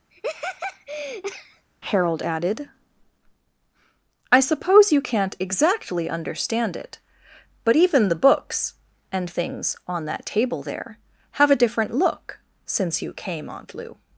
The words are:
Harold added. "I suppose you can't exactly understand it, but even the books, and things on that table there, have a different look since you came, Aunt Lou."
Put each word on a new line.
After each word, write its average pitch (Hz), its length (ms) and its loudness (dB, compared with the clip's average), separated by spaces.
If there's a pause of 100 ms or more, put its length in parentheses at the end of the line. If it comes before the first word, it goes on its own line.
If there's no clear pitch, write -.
(1900)
Harold 170 340 0
added. 180 480 -4 (1600)
"I 262 80 8
suppose 359 540 6
you 285 80 4
can't 202 400 -2
exactly 190 720 0
understand 170 680 -4
it, - 220 -12 (680)
but 233 120 4
even 302 340 4
the 165 140 0
books, - 500 2 (400)
and 180 160 -2
things - 480 -4 (100)
on 170 180 -4
that - 220 -6
table 165 340 0
there, - 380 -10 (340)
have 285 180 4
a 277 100 6
different 220 340 0
look - 460 -2 (240)
since - 360 -2
you 156 120 -6
came, 156 360 -8
Aunt - 260 -14
Lou." - 220 -12 (220)